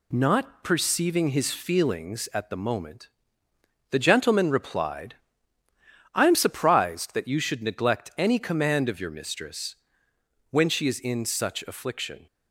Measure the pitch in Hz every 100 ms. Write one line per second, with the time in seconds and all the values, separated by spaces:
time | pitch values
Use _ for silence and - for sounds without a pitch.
0 | _ 123 135 220 262 _ - 160 - -
1 | 170 170 160 135 123 - - 180 151 85
2 | 82 113 - 107 - 92 107 113 80 -
3 | - _ _ _ _ _ _ _ _ 135
4 | 139 226 247 208 175 139 - 95 78 73
5 | 98 - _ _ _ _ _ _ _ _
6 | _ - 302 339 - - 156 160 90 85
7 | - 113 123 147 - 131 110 95 120 110
8 | - - 196 247 - 165 151 147 123 90
9 | 87 76 73 - 78 - - - _ _
10 | _ _ _ _ _ 143 165 - 143 117
11 | 127 120 110 - 104 - - - 131 -
12 | - 76 82 _ _